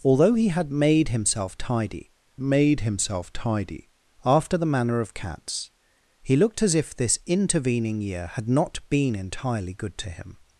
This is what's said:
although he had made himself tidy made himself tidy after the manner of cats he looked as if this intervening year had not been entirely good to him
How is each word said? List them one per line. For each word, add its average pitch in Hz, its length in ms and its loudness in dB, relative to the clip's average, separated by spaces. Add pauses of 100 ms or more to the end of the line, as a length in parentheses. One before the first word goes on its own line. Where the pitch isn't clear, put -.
although 139 300 6
he 226 140 2
had 160 240 0
made 147 380 4
himself 107 480 -2
tidy 113 540 -4 (300)
made 143 400 4
himself 101 520 -4
tidy 104 580 -4 (340)
after 156 320 2
the 165 100 -2
manner 120 340 0
of - 140 -6
cats - 560 -10 (500)
he 131 160 2
looked 208 240 2
as 190 140 2
if 151 200 -2
this 120 300 -2
intervening 123 760 0
year 90 260 -6
had 107 220 -6
not 147 400 0
been 139 260 0
entirely 95 580 -6
good 98 260 -10
to 101 120 -10
him - 260 -14 (220)